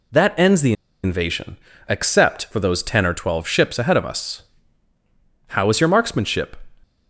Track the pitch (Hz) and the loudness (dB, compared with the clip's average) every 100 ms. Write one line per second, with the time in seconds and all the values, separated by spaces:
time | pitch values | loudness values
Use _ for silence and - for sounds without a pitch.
0 | _ 131 196 - 185 196 139 104 _ _ | _ 2 2 4 4 4 2 0 _ _
1 | 95 87 85 - - - _ - - 104 | -4 -2 -4 -6 -10 -18 _ -20 -6 -4
2 | - - 170 - - 113 95 90 - 113 | 2 4 4 0 -8 -2 0 -2 0 0
3 | 90 87 92 82 87 - 151 - 123 151 | 0 -2 -4 -4 -2 0 0 0 0 0
4 | - - - - _ _ _ _ _ _ | -2 -10 -10 -14 _ _ _ _ _ _
5 | _ _ _ _ _ - 98 110 160 202 | _ _ _ _ _ -2 0 2 2 2
6 | 233 135 104 - 73 - - - _ _ | 0 -4 -4 -6 -6 -12 -18 -20 _ _